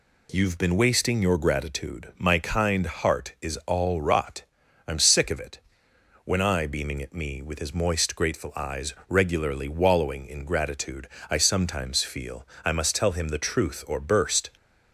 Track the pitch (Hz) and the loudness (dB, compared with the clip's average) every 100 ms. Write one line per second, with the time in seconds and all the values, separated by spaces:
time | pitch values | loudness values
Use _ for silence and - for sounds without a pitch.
0 | _ _ - 92 95 85 92 90 123 120 | _ _ -6 0 0 2 2 4 4 4
1 | - 117 90 87 80 69 - - 71 67 | 0 2 2 4 2 0 -2 -8 -8 -10
2 | - - 90 87 - 110 107 95 85 - | -14 -2 2 2 2 2 2 2 -2 0
3 | 101 65 - - 82 80 - 90 90 85 | 2 2 -2 -10 -8 -8 -2 0 0 0
4 | 76 - - - _ _ _ _ - 78 | 2 2 0 -14 _ _ _ _ -8 2
5 | - - - 71 - - _ _ _ _ | 4 4 2 -4 -8 -18 _ _ _ _
6 | _ _ - 90 98 90 76 73 73 71 | _ _ -2 0 2 2 0 -4 -4 -6
7 | 73 87 76 67 73 73 78 87 87 82 | -6 -6 -6 -8 -10 -8 -6 -2 0 0
8 | - - 82 80 80 - 71 69 67 - | -2 0 -2 -2 -10 -8 -6 -6 -8 -10
9 | - 92 92 82 78 69 69 80 92 90 | 2 2 4 2 0 -4 -6 2 4 6
10 | 71 67 65 73 71 78 73 71 - 65 | 2 -4 -10 -12 -4 -2 -2 -6 -8 -10
11 | 65 - - 76 - 98 87 73 64 64 | -14 -18 -6 0 2 2 0 -2 -2 -2
12 | - 69 62 62 - - 82 80 78 - | -4 -8 -10 -12 -16 -6 -2 0 0 2
13 | 107 85 78 76 - - 82 - - 73 | 0 0 -4 -4 0 0 0 -2 -6 -6
14 | 73 104 73 - - _ _ _ _ | 2 2 4 0 -2 _ _ _ _